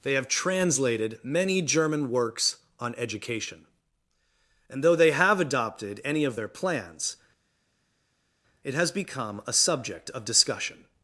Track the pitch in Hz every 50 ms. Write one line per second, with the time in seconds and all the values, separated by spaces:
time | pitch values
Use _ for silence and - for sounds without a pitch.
0 | - 139 139 135 127 - - - - 185 185 185 185 175 143 131 135 123 117 107
1 | 110 113 113 - - 127 147 170 190 190 190 190 170 135 139 160 160 156 156 151
2 | 143 123 117 123 120 113 113 - - - - - _ _ _ _ 120 120 117 117
3 | 120 113 - 104 - - 117 110 - - - 80 78 _ _ _ _ _ _ _
4 | _ _ _ _ _ _ _ _ _ _ _ _ _ _ - 135 139 170 170 160
5 | 165 160 143 147 180 196 208 185 175 135 147 131 117 110 - - 110 101 101 101
6 | - 143 151 156 147 135 113 113 110 101 - - - 185 165 123 92 85 82 -
7 | - - - _ _ _ _ _ _ _ _ _ _ _ _ _ _ _ _ _
8 | _ _ _ _ _ _ _ _ _ _ _ _ _ 139 131 156 175 156 - 196
9 | 185 - - 135 120 107 104 101 - - 127 - - 185 165 139 117 - 92 82
10 | - - - 123 107 110 113 - - - 110 98 - - 90 - - _ _ _